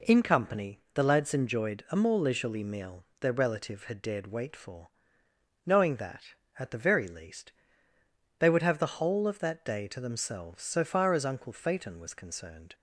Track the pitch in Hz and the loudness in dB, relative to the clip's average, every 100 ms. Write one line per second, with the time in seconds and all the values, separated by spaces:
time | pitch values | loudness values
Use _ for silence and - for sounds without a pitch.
0 | - 233 226 131 104 104 101 104 _ - | 6 6 8 4 4 -6 -6 -10 _ 2
1 | 139 147 151 143 123 120 110 104 - 190 | 6 4 4 0 0 0 -2 -6 -4 0
2 | 226 220 143 120 120 110 104 104 92 90 | 2 2 2 0 -2 -4 -6 -6 -8 -14
3 | _ _ 131 120 127 107 - 101 - 104 | _ _ -2 2 0 0 -8 -12 -10 -8
4 | 110 104 98 113 135 - - 85 82 _ | -4 -4 -4 -8 -8 -12 -16 -16 -18 _
5 | _ _ _ _ _ _ - 202 175 127 | _ _ _ _ _ _ 2 4 4 0
6 | 92 - - - _ - 131 113 156 196 | -6 -10 -18 -20 _ -12 -8 0 2 2
7 | 95 82 80 - - _ _ _ _ _ | 0 -10 -16 -18 -20 _ _ _ _ _
8 | _ _ _ _ 165 165 170 151 156 - | _ _ _ _ 6 6 4 2 0 0
9 | 165 202 208 202 160 160 - 104 101 - | 0 0 -2 -2 -4 -4 -6 -6 -6 -8
10 | 123 113 - 101 85 85 - 170 160 185 | -6 -6 -6 -8 -12 -12 -4 -2 0 2
11 | 190 170 135 131 - - 165 185 - 85 | 2 2 0 -4 -8 -6 -4 -4 -6 -12
12 | 82 - 90 - 87 80 82 - | -14 -14 -12 -12 -12 -16 -20 -20